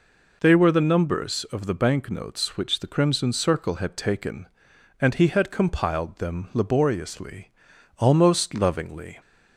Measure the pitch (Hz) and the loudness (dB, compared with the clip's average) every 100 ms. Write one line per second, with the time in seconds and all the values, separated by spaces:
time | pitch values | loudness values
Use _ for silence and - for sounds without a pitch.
0 | _ _ _ _ 160 170 175 160 156 170 | _ _ _ _ 4 6 6 4 2 2
1 | 165 - - - - 101 101 87 120 139 | 2 -2 -4 -10 -8 -8 -6 0 2 0
2 | 120 82 52 - - - - - - - | -4 -8 -8 -8 -6 -6 -4 -6 -4 0
3 | 147 139 127 120 - 156 - 87 92 - | 0 0 -2 0 0 0 -2 -4 -6 -4
4 | - 101 - - 90 _ _ _ _ _ | -4 -2 -6 -10 -16 _ _ _ _ _
5 | 135 - 170 202 190 - 185 - 87 80 | -2 4 2 2 -2 0 -2 0 -2 -2
6 | 82 - 85 85 95 117 98 127 151 101 | -6 -6 -6 -6 -4 -4 0 0 0 -2
7 | 78 - - - - _ _ - _ _ | -8 -12 -14 -14 -18 _ _ -20 _ _
8 | 117 156 175 170 - 107 95 82 80 85 | 4 6 6 4 -4 0 0 0 -10 -12
9 | 87 - _ _ _ | -16 -18 _ _ _